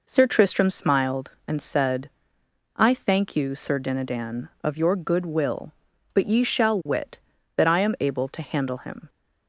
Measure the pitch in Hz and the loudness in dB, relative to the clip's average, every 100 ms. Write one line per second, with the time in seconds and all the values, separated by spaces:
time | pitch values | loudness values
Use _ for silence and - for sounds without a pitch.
0 | _ - 262 - 196 - 190 - 156 139 | _ 4 4 6 4 4 0 0 0 2
1 | 131 135 135 _ - 151 - 147 135 131 | 2 -2 -8 _ -6 -6 -2 0 0 -2
2 | 135 _ _ _ _ _ _ - 226 254 | -6 _ _ _ _ _ _ 2 2 2
3 | - 190 202 156 135 135 - 139 135 131 | 0 0 0 -2 -4 -6 -4 -2 -2 -4
4 | 131 120 113 120 143 _ 156 147 165 196 | -4 -4 -4 -8 -10 _ -6 0 0 0
5 | 156 175 175 156 139 - 151 _ _ _ | 0 -2 -2 -2 -2 -4 -10 _ _ _
6 | _ - - 226 247 - 220 208 147 127 | _ 0 2 0 0 0 0 0 -2 -4
7 | - - _ _ _ - 139 175 208 208 | -4 -16 _ _ _ 0 2 4 0 0
8 | 139 135 135 - 147 147 135 127 - - | -2 -2 -6 -6 -4 -4 -2 -6 -10 -14
9 | - _ _ _ | -16 _ _ _